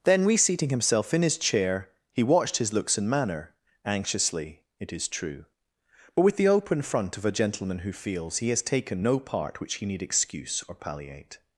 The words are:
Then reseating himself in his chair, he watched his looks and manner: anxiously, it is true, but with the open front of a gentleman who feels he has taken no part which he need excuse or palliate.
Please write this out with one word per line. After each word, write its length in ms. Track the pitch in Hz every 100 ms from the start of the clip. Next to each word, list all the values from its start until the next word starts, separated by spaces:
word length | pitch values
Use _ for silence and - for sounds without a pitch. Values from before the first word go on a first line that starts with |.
Then 220 | - 190
reseating 440 | 190 220 - 175 143
himself 440 | 127 - 113 -
in 80 | 165
his 160 | 165 -
chair, 520 | - 107 92 95 98 _ _
he 120 | -
watched 340 | 117 170 - -
his 160 | 110
looks 240 | 107 - -
and 100 | 104
manner: 460 | 143 120 80 - _ _ _
anxiously, 760 | 101 101 98 101 - 85 78 78 _ _
it 120 | 95
is 160 | 82 -
true, 380 | - 82 69 - _ _ _ _ _ -
but 80 | -
with 140 | 190 -
the 100 | 196
open 340 | 202 202 156
front 360 | 139 127 95 -
of 80 |
a 60 | 104
gentleman 480 | 98 107 104 95 90
who 140 | 98
feels 440 | 90 104 90 82 -
he 120 | 117
has 140 | 120
taken 420 | - 135 - 95
no 160 | 110 135
part 400 | 135 98 73 -
which 160 | -
he 100 | -
need 160 | 101 95
excuse 640 | 92 - - 76 65 - -
or 60 |
palliate. 640 | 82 - 73 71 69 - - _